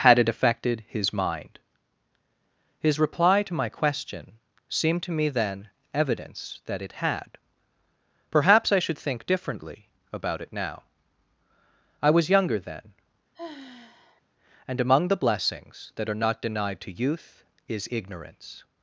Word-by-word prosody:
Had 125 -2 +10
it 120 -2 +5
affected 115 0 +1
his 100 -3 -1
mind? 85 -6 -3 1.2
His 155 -1 +2
reply 175 +6 +4
to 190 -3 -9
my 165 - -1
question 145 -6 -3 0.3
seemed 170 +2 +1
to 185 - -5
me 155 -2 +1
then 105 -6 -2 0.2
evidence 140 -5 -3
that - - -5
it - - -9
had; - - -3 0.9
perhaps 195 +10 +7
I 195 - +6
should 165 -3 -2
think 130 -7 -5
differently 180 - -4 0.2
about - - -4
it - - -11
now. - - -6 1.2
I 150 - +5
was 165 +2 +4
younger 195 -2 +5
then, - - -12 1.7
and 130 0 -4
among 130 +7 +4
the 195 - +3
blessings 115 - -2
that 110 0 -4
are 105 - -1
not 110 +1 0
denied 105 -3 -3
to 95 - -10
youth 135 - -4 0.2
is 105 -3 -5
ignorance. 95 -9 -9
130 Hz, 135 wpm, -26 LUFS, 110-160 Hz, 1.7 s, Had